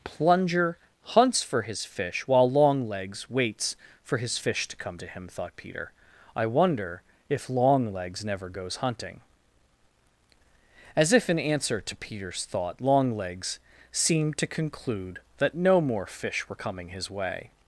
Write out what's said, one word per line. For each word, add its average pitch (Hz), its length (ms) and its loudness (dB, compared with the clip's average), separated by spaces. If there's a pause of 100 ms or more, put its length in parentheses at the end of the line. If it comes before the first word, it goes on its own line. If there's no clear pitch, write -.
"Plunger 175 760 2 (240)
hunts - 400 4
for - 180 0
his 107 240 -8
fish - 420 -6
while 127 240 6
Longlegs 120 800 0
waits 117 460 -2 (280)
for - 140 -2
his 117 200 -4
fish - 300 -2
to - 80 -14
come 87 220 -10
to 87 100 -12
him," 90 220 -12
thought - 300 -10
Peter. 85 340 -12 (460)
"I 113 80 2
wonder 113 580 0 (260)
if 135 200 -2
Longlegs 120 720 2
never 95 280 -6
goes 92 260 -8
hunting." 113 440 -6 (1700)
As 156 180 6
if 240 180 6
in 165 80 2
answer 131 420 -2
to - 140 -10
Peter's 98 500 -10
thought 90 340 -6
Longlegs 117 800 0 (320)
seemed 156 460 0
to 160 100 -2
conclude 104 760 -6 (180)
that 139 160 0
no 180 260 6
more 117 240 0
fish - 420 -6
were 98 100 -8
coming 92 340 -8
his 90 200 -8
way. 98 440 -6 (160)